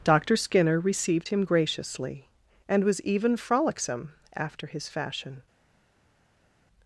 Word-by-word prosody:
Doctor 160 +8 +5
Skinner 180 -7 +3
received 180 -2 0
him 200 -2 +1
graciously, 155 -6 -1 0.4
and 200 0 +3
was 205 -2 +2
even 235 +4 +1
frolicsome 225 - -1 0.2
after 155 0 -7
his 150 0 -8
fashion. 135 -3 -7
170 Hz, 105 wpm, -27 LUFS, 155-205 Hz, 0.4 s, Doctor